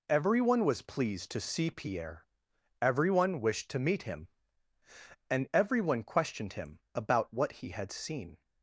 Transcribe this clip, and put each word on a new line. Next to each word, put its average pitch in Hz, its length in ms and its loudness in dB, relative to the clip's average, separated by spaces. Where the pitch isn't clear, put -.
Everyone 226 560 4
was 131 160 2
pleased 104 500 -4
to 110 100 -2
see 165 300 -2
Pierre, 82 540 -8
everyone 170 600 2
wished 107 300 0
to 135 80 -4
meet 170 240 0
him, 82 260 -8
and 131 240 0
everyone 175 500 2
questioned - 500 -2
him 78 260 -10
about 113 380 0
what 131 200 -2
he 98 180 -10
had 101 200 -8
seen. 101 460 -10